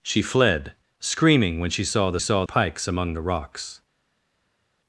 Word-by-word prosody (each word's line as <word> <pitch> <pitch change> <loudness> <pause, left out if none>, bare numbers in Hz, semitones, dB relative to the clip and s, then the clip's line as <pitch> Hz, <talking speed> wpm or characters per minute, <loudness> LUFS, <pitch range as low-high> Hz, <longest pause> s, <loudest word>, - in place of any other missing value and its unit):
She - - 0
fled 100 - +2 0.3
screaming 125 - +3
when 90 0 -3
she 90 +5 -2
saw 100 -1 0
the 90 -1 -3
saw' 95 0 0
pikes 90 - -1
among 90 -1 -3
the 80 - -7
rocks. 85 -3 -7
90 Hz, 145 wpm, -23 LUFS, 85-105 Hz, 0.3 s, screaming